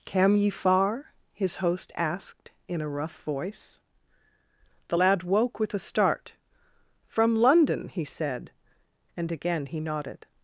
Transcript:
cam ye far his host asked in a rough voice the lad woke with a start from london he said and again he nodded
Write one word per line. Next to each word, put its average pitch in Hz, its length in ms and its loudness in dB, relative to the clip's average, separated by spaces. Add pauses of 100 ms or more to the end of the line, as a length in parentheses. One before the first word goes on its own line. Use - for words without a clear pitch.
cam 196 320 4
ye 208 140 2
far 196 640 0 (200)
his 190 240 -4
host 175 400 -2
asked - 560 -6 (160)
in 170 120 -4
a 151 60 -4
rough 147 360 -6
voice 151 580 -6 (1040)
the 175 100 0
lad 180 300 2
woke 208 380 0
with 214 120 0
a 202 60 -4
start - 560 0 (720)
from 226 300 2
london 240 500 4
he - 160 -4
said 131 480 -6 (640)
and 170 160 -4
again 165 360 -2
he 160 120 -6
nodded 156 480 -6 (160)